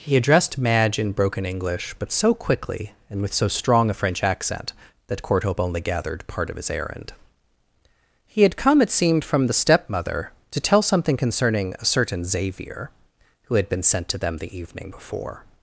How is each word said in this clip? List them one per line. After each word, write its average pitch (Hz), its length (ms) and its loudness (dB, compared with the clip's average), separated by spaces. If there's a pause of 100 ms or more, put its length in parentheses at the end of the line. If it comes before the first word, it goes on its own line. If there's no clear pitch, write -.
He 143 140 4
addressed 139 400 4
Madge 113 400 2
in 107 140 0
broken 98 340 0
English, 92 540 -4
but - 120 -6
so 226 220 2
quickly 98 600 -4 (140)
and 101 140 -6
with 98 140 -4
so 107 120 2
strong 117 400 2
a 101 80 0
French - 280 -2
accent - 500 -4 (360)
that 101 120 -4
Courthope 95 380 0
only 90 200 -2
gathered 82 460 -4
part - 240 -6
of 82 80 -10
his - 140 -8
errand. - 420 -8 (1120)
He - 140 0
had 196 160 6
come, 285 240 6
it 208 80 4
seemed, 165 340 2
from 139 220 2
the 113 80 0
stepmother 87 800 0 (180)
to - 100 -4
tell 208 220 4
something 165 360 0
concerning 110 600 0
a - 60 -14
certain 101 400 0
Xavier, 92 640 -6 (540)
who - 120 -2
had 101 140 2
been 95 140 -2
sent - 260 0
to - 80 -4
them 85 220 -4
the 85 180 -10
evening 85 320 -12
before. - 560 -10 (200)